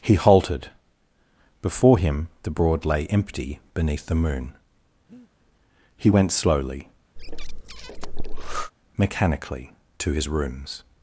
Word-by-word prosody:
He 110 - +5
halted. 95 +1 +5 0.9
Before 130 0 +6
him, 80 -3 -2
the - - -7
Broad 80 +1 0
lay 75 -1 0
empty 95 -9 -3
beneath 80 -1 -3
the 85 - -2
moon. 70 -6 -2 1.4
He - - +3
went 95 -4 +5
slowly, 70 -6 0 2.1
mechanically, 65 -1 -2 0.2
to - - -2
his 75 - -2
rooms. 70 -3 -6
80 Hz, 100 wpm, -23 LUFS, 70-95 Hz, 2.1 s, Before